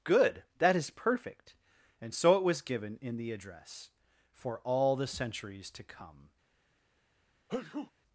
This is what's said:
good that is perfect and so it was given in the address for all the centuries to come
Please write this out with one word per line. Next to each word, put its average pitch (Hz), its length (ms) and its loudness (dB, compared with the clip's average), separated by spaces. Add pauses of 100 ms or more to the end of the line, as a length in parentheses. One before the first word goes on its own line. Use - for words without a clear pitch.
good 170 400 4 (140)
that 180 180 4
is 165 140 -2
perfect - 640 -4 (440)
and 113 140 -10
so 175 220 8
it 190 80 0
was 170 180 2
given 107 360 -4
in 120 200 -6
the 117 140 -6
address 98 600 -14 (400)
for 117 300 -8
all 135 340 2
the 135 100 -2
centuries 107 640 -8
to - 140 -16
come 73 480 -18 (1800)